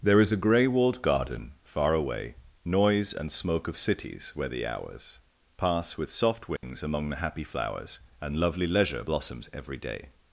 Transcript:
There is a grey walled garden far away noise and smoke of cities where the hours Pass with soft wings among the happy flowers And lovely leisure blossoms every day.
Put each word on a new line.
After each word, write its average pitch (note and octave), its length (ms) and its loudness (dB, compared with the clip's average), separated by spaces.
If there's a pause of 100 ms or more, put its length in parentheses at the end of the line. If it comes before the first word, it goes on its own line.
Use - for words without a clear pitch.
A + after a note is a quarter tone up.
There G2+ 180 8
is G#2 100 6
a G2 120 0
grey A#2 240 6
walled B2+ 360 2
garden B1+ 480 0 (120)
far D2+ 300 0
away A#1+ 400 -2 (320)
noise G2+ 480 4
and D2+ 180 -6
smoke E2 360 0
of D#2+ 100 -6
cities - 560 -2
where C#2 160 -4
the A#1+ 160 -4
hours G1+ 540 -10 (380)
Pass F2 380 0
with D2+ 160 -4
soft - 380 0
wings B1+ 320 -6
among D2+ 280 -2
the C#2+ 120 -6
happy D#2+ 220 -6
flowers G#1+ 560 -6 (200)
And D2 160 -6
lovely E2+ 300 2
leisure E2+ 380 2
blossoms C2+ 520 -4
every C2+ 240 -10
day. A1 340 -10 (220)